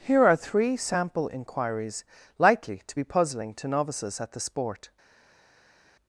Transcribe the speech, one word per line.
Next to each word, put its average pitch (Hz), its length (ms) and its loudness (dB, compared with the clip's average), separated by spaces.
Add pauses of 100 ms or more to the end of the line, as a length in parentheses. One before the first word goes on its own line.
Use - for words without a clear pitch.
Here 269 220 6
are 170 100 8
three 233 420 0
sample 175 500 -4
inquiries 113 800 -6 (320)
likely 175 480 2
to - 100 -12
be 143 100 -4
puzzling 127 520 -2
to - 120 -10
novices 139 520 -4
at 117 120 -8
the 120 80 -14
sport. - 520 -8 (1160)